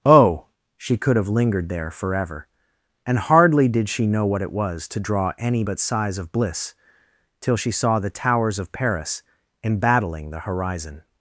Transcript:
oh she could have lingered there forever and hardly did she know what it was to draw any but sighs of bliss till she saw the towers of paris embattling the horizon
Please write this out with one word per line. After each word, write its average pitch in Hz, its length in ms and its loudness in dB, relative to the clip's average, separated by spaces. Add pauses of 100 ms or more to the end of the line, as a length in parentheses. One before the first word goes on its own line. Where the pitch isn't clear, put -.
oh 127 420 4 (300)
she - 200 -2
could 127 180 0
have 101 140 0
lingered 104 400 0
there 82 220 -6
forever 92 560 -6 (580)
and 123 140 0
hardly 156 480 6
did 113 200 2
she 110 200 0
know 107 180 2
what 101 160 0
it 95 100 -6
was 90 360 -4
to - 120 -6
draw 98 380 0
any 120 260 0
but 101 200 -4
sighs 107 380 -2
of 87 140 -10
bliss - 440 -4 (680)
till 120 160 2
she 113 140 -2
saw 113 280 0
the 98 120 -4
towers 113 480 0
of 92 140 -8
paris 101 500 -4 (400)
embattling 101 680 0
the 80 120 -10
horizon 90 600 -6 (180)